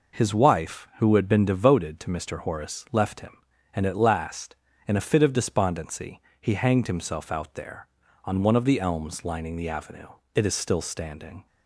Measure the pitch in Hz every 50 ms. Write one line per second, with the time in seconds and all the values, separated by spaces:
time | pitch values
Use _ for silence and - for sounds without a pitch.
0 | _ _ - - 120 104 104 107 131 151 117 85 82 - - - - _ _ -
1 | 117 107 107 104 95 95 107 104 101 92 95 92 98 135 143 113 85 78 78 -
2 | - - 90 82 - - 85 82 - 92 82 78 76 - - - - _ - 110
3 | 104 - - - - - - _ _ _ _ _ _ _ - - 98 95 90 101
4 | 113 113 104 87 80 78 - - - - - _ _ _ _ _ _ - 101 101
5 | - - - 156 151 143 131 127 - - _ 107 98 92 85 85 78 - - -
6 | - - - _ _ _ _ _ - - 104 - - 127 127 127 110 - 92 85
7 | - - 85 78 - - 82 78 76 - _ - - - - - - _ _ _
8 | _ _ _ _ _ 98 95 95 98 107 113 120 117 135 139 98 92 90 85 80
9 | 80 - - - - 87 82 80 80 80 82 82 85 80 78 76 - - - -
10 | - - - _ _ _ _ - 104 95 - - - - 101 85 - - - -
11 | 82 78 76 78 80 78 82 95 - _ _ _ _